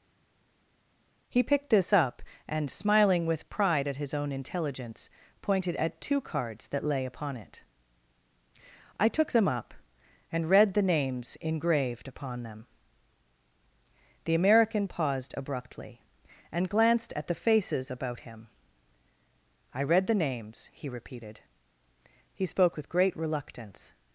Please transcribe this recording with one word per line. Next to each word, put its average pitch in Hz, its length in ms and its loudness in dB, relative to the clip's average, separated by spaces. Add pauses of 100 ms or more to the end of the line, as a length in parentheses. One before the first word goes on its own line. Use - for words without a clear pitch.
(1300)
He 247 140 4
picked 285 260 2
this 196 220 4
up 147 300 4 (260)
and, 156 220 -2
smiling 202 560 4
with 165 240 -2
pride 156 380 0
at 139 80 -4
his 143 180 -4
own 143 180 -2
intelligence, 135 800 -4 (320)
pointed 185 340 0
at - 260 -2
two 277 200 0
cards 117 460 -6
that 139 160 -4
lay 139 220 0
upon 139 300 -6
it. - 280 -14 (1300)
I 214 100 4
took 311 240 2
them 214 160 4
up 123 260 -4 (580)
and 165 180 -2
read 196 240 6
the 208 80 2
names 135 600 0
engraved 151 680 -2
upon 123 360 -8
them." 110 220 -12 (1600)
The 165 100 0
American 202 540 4
paused 139 500 -2
abruptly, 127 640 -8 (500)
and 175 180 -2
glanced 226 440 2
at - 140 -4
the 170 80 0
faces 165 560 2
about 123 300 -6
him. 110 260 -14 (1300)
"I 135 100 -2
read 180 240 4
the 226 60 2
names," 127 580 -2
he - 180 -8
repeated. 117 520 -12 (920)
He 190 120 0
spoke 175 300 2
with - 140 -10
great 185 260 2
reluctance. 147 800 -6 (220)